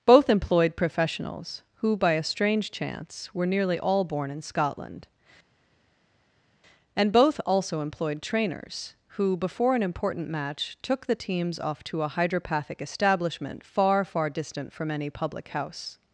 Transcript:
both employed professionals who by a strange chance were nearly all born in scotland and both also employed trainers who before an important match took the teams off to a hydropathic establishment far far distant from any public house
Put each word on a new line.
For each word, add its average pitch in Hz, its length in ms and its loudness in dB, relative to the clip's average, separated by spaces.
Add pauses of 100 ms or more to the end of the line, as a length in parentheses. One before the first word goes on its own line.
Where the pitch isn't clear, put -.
both 269 240 10
employed 170 460 4
professionals - 840 -4 (140)
who 220 200 0
by 190 180 2
a 160 100 0
strange 208 480 0
chance - 640 -8
were 180 120 0
nearly 185 320 0
all 190 260 2
born 147 260 -4
in 147 100 -8
scotland - 680 -4 (1900)
and 202 160 2
both 262 320 6
also 185 340 0
employed 151 420 -4
trainers - 760 -4 (220)
who 190 200 2
before 240 380 0
an 233 80 2
important 180 460 -4
match 147 500 -6
took - 260 -4
the 233 100 0
teams 175 440 -4
off 147 240 -6
to 160 180 -4
a 151 60 -2
hydropathic 170 720 -2
establishment 170 840 -2
far 196 400 2
far 160 280 -2
distant 147 420 -8
from 156 180 -6
any 147 200 -4
public - 380 -6
house - 500 -8 (160)